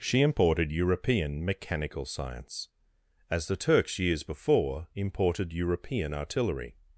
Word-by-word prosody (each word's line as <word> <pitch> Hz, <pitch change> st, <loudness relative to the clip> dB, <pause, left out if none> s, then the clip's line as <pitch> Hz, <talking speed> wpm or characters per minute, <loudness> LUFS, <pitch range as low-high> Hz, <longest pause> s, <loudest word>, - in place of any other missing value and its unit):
She 125 Hz, -, +4 dB
imported 85 Hz, -, +4 dB
European 85 Hz, -, +1 dB
mechanical 90 Hz, -5 st, -3 dB
science, 60 Hz, -1 st, -7 dB, 0.6 s
as 85 Hz, -1 st, -1 dB
the 95 Hz, -, 0 dB
Turks -, -, +3 dB
years 85 Hz, -4 st, +1 dB
before 75 Hz, +5 st, +1 dB
imported 95 Hz, -3 st, -1 dB
European 85 Hz, -3 st, -2 dB
artillery. 75 Hz, -4 st, -3 dB
85 Hz, 110 wpm, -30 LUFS, 75-95 Hz, 0.6 s, She